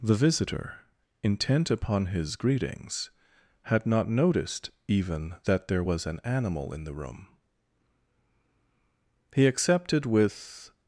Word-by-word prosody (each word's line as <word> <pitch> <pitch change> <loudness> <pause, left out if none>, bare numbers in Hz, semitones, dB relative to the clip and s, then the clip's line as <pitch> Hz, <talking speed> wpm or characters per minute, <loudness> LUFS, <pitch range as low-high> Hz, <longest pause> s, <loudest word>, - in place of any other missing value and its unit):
The 110 +3 +3
visitor, 160 +1 +1 0.4
intent 110 +10 +2
upon 105 -4 0
his 85 -5 -3
greetings, 130 +2 -2 0.5
had 110 -1 +1
not 110 -1 +2
noticed 165 +10 +1 0.2
even 85 -4 -1
that 95 -2 +1
there 90 -2 0
was 90 -2 -2
an 80 0 -6
animal 105 - -3
in 75 +1 -10
the 75 -2 -10
room. 70 -5 -12 2.1
He 135 0 +7
accepted 165 0 +2
with 110 -3 0
105 Hz, 115 wpm, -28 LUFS, 90-130 Hz, 2.1 s, He